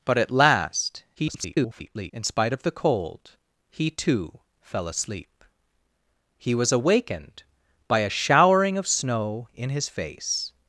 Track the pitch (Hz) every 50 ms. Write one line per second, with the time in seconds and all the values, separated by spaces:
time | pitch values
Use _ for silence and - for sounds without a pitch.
0 | _ - 123 123 - - 123 127 143 151 131 98 78 78 - - - - - -
1 | _ _ _ - 151 - - - - 90 - 147 127 117 - - - - _ 110
2 | 98 - - 117 107 - - 113 110 117 131 131 - 175 - - - 160 123 101
3 | 87 78 82 - _ - _ _ _ _ _ _ _ _ _ - 156 160 - -
4 | - 170 135 107 85 - - - _ _ _ _ _ - - 101 90 85 82 -
5 | - - 104 90 - _ _ _ - _ _ _ _ _ _ _ _ _ _ _
6 | _ _ _ _ _ _ _ _ - 123 120 117 120 113 131 123 120 165 208 247
7 | 247 - 92 80 73 - _ - _ _ _ _ _ _ _ _ _ _ 110 110
8 | 107 101 - - - - 143 147 175 185 190 190 196 196 190 196 185 - - -
9 | - 127 120 113 107 107 107 117 123 - _ - 117 135 139 147 143 - - -
10 | 85 76 64 - - - - - - - _ _ _